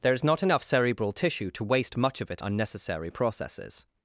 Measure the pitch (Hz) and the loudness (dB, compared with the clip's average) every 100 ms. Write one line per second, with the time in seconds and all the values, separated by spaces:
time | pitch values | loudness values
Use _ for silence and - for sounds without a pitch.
0 | 131 127 147 160 190 147 - 131 123 110 | 2 2 2 4 4 2 4 4 4 2
1 | 104 - 175 - 98 - 107 131 123 120 | -2 0 -2 0 -6 -4 0 2 2 0
2 | 131 - 107 90 101 104 107 98 - 80 | 0 0 -8 -6 -2 -2 -2 -4 -4 -4
3 | 82 - 120 - 64 - 50 - - _ | -6 -2 -2 -2 -8 -8 -12 -14 -16 _